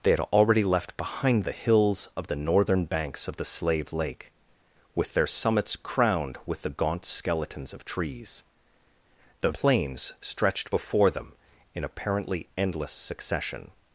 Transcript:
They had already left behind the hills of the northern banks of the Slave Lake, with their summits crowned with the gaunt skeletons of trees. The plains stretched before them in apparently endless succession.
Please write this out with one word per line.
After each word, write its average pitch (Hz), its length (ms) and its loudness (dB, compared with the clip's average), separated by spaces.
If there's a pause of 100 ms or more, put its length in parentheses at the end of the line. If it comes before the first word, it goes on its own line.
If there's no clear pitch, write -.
They 98 80 4
had 78 80 4
already 107 440 4
left 90 340 0
behind 120 460 0
the 90 100 -4
hills 107 640 2
of 87 120 -6
the 85 80 -2
northern 95 500 2
banks 78 420 -4
of 76 100 -8
the 78 80 -4
Slave 80 480 0
Lake, 80 400 -4 (640)
with - 180 0
their 80 140 2
summits - 500 0
crowned 90 680 0
with 82 160 -4
the 80 80 -4
gaunt 80 360 -2
skeletons 78 680 -4
of - 120 -14
trees. 120 580 -6 (1000)
The 82 100 2
plains 82 680 0
stretched - 500 -2
before 101 420 4
them - 240 -10 (400)
in 76 100 -4
apparently 95 600 -4 (100)
endless 85 340 -2
succession. - 800 -4 (240)